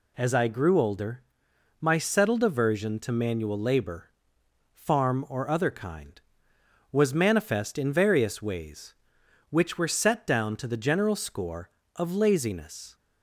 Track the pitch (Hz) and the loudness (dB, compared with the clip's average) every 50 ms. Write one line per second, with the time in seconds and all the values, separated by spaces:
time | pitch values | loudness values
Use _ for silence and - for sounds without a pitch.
0 | _ _ _ - 123 127 127 123 120 117 107 127 139 170 190 175 123 104 101 95 | _ _ _ -2 -2 2 2 2 2 2 0 2 2 4 4 4 4 2 0 -2
1 | 104 107 123 127 _ _ _ _ _ _ _ _ _ _ _ _ 160 160 160 165 | -4 -6 -6 -10 _ _ _ _ _ _ _ _ _ _ _ _ 0 0 0 0
2 | - - - 202 202 208 240 233 240 220 151 123 117 110 110 98 107 110 107 107 | 0 0 2 4 4 4 4 2 0 0 2 2 2 2 2 0 -2 -4 -6 -6
3 | - - 120 117 117 117 117 113 110 104 104 101 107 123 135 131 98 87 85 85 | -4 -2 -2 0 0 0 -2 -2 -2 -4 -4 -2 0 0 0 0 0 -2 -10 -12
4 | - _ _ _ _ _ _ _ _ _ _ _ _ _ _ _ - - 156 143 | -14 _ _ _ _ _ _ _ _ _ _ _ _ _ _ _ 0 0 2 2
5 | 131 127 127 131 139 - 135 127 135 139 151 175 185 143 - - - 90 80 78 | 4 2 0 -2 -4 -6 -6 -6 -2 -2 -2 0 0 -2 -4 -6 -12 -10 -10 -12
6 | 73 71 - - _ _ _ _ _ _ _ _ _ _ _ _ _ _ - 135 | -14 -18 -20 -20 _ _ _ _ _ _ _ _ _ _ _ _ _ _ 2 2
7 | 147 131 131 160 180 202 220 220 - - 120 104 104 - - - 135 139 139 165 | 2 2 2 2 2 4 2 2 2 0 -2 -2 -2 -4 -6 -4 -4 0 2 2
8 | 190 214 196 143 113 101 - - 107 104 95 87 78 76 76 - - - _ _ | 4 4 4 4 2 0 -2 -6 -6 -6 -6 -6 -8 -12 -16 -18 -20 -20 _ _
9 | _ _ _ _ _ _ _ _ _ _ 147 160 170 - - - 170 156 - - | _ _ _ _ _ _ _ _ _ _ 0 0 0 0 -2 -4 -4 -2 -2 2
10 | - 214 233 - _ - 139 113 110 107 107 - - 117 120 113 107 139 151 190 | 2 2 2 2 _ 0 0 0 2 -2 -4 -6 -4 -6 -6 -2 0 0 2 2
11 | 208 214 208 202 - - _ - 92 85 82 85 85 _ _ _ _ _ _ - | 2 0 -2 -2 -6 -8 _ -6 -6 -6 -6 -8 -12 _ _ _ _ _ _ -4
12 | 175 170 180 202 214 214 202 165 123 110 95 85 73 - - - - - - _ | -4 -2 0 2 4 4 4 4 2 -2 -4 -6 -10 -14 -16 -18 -18 -18 -20 _
13 | _ _ _ _ | _ _ _ _